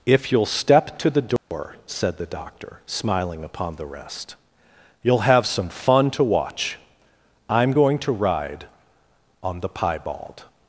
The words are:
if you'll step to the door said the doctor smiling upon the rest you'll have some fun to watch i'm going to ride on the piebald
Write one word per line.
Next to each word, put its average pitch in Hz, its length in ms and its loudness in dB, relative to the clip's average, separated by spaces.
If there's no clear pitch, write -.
if 131 260 4
you'll 110 160 4
step - 520 4
to 160 120 2
the 139 100 2
door 110 540 -6
said - 320 -4
the 85 80 -6
doctor - 640 -14
smiling 90 560 -4
upon 82 320 -8
the 78 100 -10
rest - 500 -14
you'll 120 260 4
have 127 160 6
some 90 240 -4
fun 135 420 4
to 147 120 0
watch 87 560 -2
i'm 120 260 2
going 139 280 4
to - 120 -2
ride 82 540 -2
on 90 160 -6
the 92 100 -6
piebald - 760 -6